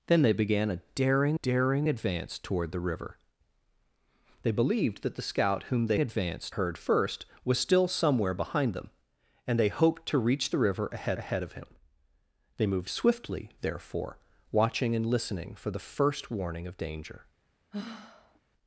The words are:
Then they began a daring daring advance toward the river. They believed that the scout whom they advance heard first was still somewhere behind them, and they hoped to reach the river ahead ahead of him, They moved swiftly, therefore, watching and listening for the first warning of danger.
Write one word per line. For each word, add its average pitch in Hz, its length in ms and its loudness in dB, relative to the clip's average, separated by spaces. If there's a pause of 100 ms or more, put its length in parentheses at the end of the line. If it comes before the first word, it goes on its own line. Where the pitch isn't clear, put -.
Then 170 140 6
they 117 120 6
began 104 360 2
a 90 120 -4 (140)
daring 139 460 2
daring 131 460 2
advance 92 500 -2
toward 85 340 -2
the 90 80 -4
river. 87 380 -4 (1200)
They 117 100 2
believed 131 500 0
that - 140 -4
the - 60 -6
scout - 420 0
whom 117 220 0
they 107 140 2
advance 101 500 -2
heard 87 280 -2
first - 480 0 (180)
was 123 160 0
still 185 280 2
somewhere 120 460 2
behind 113 400 0
them, - 180 -8 (540)
and 120 120 2
they 110 120 4
hoped 160 380 2
to 139 120 2
reach 120 300 0
the 165 80 0
river 107 340 2
ahead 101 260 -2
ahead 92 280 -4
of 87 100 -8
him, - 120 -10 (920)
They 110 100 4
moved 95 220 0
swiftly, 156 720 0
therefore, - 580 -6 (320)
watching 113 440 2
and 113 120 0
listening 107 480 -2
for - 160 -4
the 95 80 -6
first - 500 -2
warning 87 380 -4
of 90 100 -12
danger. 78 480 -8 (1400)